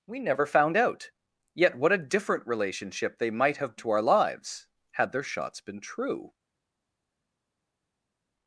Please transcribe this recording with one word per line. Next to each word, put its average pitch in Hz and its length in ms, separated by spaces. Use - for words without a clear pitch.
We 233 120
never 147 260
found 156 320
out; - 340
yet 165 220
what 147 160
a 202 60
different 175 480
relationship 104 720
they 117 120
might 131 280
have 135 200
to 117 120
our 107 120
lives, 127 680
had 110 200
their 139 120
shots - 380
been 101 180
true! - 540